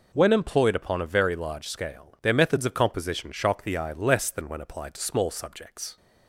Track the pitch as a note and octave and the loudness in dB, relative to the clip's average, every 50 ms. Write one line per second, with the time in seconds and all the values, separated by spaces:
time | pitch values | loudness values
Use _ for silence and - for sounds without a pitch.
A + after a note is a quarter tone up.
0 | _ _ _ C3 F3 G3+ A3 G#3+ F3+ - - C#3+ C3 A2 G2 F#2 - - F#2 F2+ | _ _ _ 4 6 6 6 4 2 2 2 4 4 4 2 0 -2 -2 -2 -2
1 | E2+ D#2 F2 G2+ F#2+ F#2 F2 E2 E2+ D#2 D#2 D#2 - - - - F#2 D#2 B1+ - | -2 0 2 2 2 2 0 -2 -4 -6 -8 -8 -10 -12 -8 -8 -8 -8 -8 -12
2 | - - _ _ - A2 A2+ C3+ E3 - - C3+ B2 B2 - - B2 A2 - F#2+ | -20 -20 _ _ 0 2 4 4 4 4 2 0 0 -2 2 2 0 2 2 -4
3 | E2 F2+ E2+ - - D2 - - - G#2 G2+ - - - F2+ E2+ D#2+ D#2+ D#2 D#2+ | -4 -4 -6 -6 -8 -10 -8 0 0 0 0 0 -4 -4 -4 -4 -4 -6 -6 -2
4 | G2+ B2+ C3+ A#2 - - - - D#2+ D2+ D#2 D2+ - - - D#2+ D2+ D2 _ - | 2 2 2 2 2 -4 -6 -6 -8 -6 -8 -10 -10 -10 -10 -10 -10 -10 _ -8
5 | - - - A#2 F#2+ E2 - - - - - - - - _ - - - - _ | -8 -2 0 0 0 0 -4 -8 -12 -12 -14 -16 -18 -18 _ -14 -14 -14 -14 _
6 | _ _ _ _ _ | _ _ _ _ _